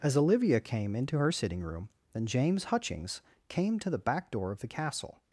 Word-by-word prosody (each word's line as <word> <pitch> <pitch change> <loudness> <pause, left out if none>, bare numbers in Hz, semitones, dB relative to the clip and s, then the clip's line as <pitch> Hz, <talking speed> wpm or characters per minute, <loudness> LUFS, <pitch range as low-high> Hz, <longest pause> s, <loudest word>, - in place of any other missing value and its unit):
As 145 -1 +3
Olivia 185 - +6
came 105 -4 -3
into 140 +6 0
her 145 +2 +4
sitting 105 - -1
room 85 +4 -8 0.2
And 115 0 -2
James 160 - +2
Hutchings 235 +1 -2 0.3
came 210 +5 +1
to 195 - -3
the - - 0
back 185 0 -1
door 100 -5 -3
of 100 - -9
the 125 - -7
Castle. 155 +3 -5
140 Hz, 205 wpm, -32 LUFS, 110-180 Hz, 0.3 s, Olivia